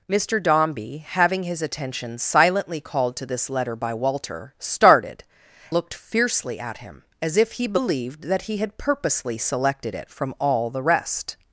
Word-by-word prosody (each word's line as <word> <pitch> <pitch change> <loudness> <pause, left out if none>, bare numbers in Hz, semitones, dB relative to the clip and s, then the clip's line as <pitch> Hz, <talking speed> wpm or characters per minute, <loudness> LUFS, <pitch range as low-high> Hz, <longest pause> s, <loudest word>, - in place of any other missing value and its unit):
Mister 205 +3 +1
Dombey, 155 - +1
having 180 +4 +2
his 175 -2 -5
attention 130 -6 -6
silently 165 +4 +3
called 125 -4 -2
to 135 - -6
this 125 0 -3
letter 125 -3 -3
by 115 0 -4
Walter, 130 -7 -4
started, - - +6 0.5
looked 170 0 -1
fiercely 235 +1 -1
at - - -8
him, - - -18 0.2
as 160 +1 -2
if 220 +1 +4
he 245 - -3
believed 155 - -2
that 190 +1 -1
he 215 -1 -5
had 215 0 -5
purposely 280 - -1
selected 135 +4 -1
it - - -10
from 135 -2 -6
all 120 -5 0
the 130 +2 -5
rest. - - 0
155 Hz, 160 wpm, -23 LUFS, 130-185 Hz, 0.5 s, started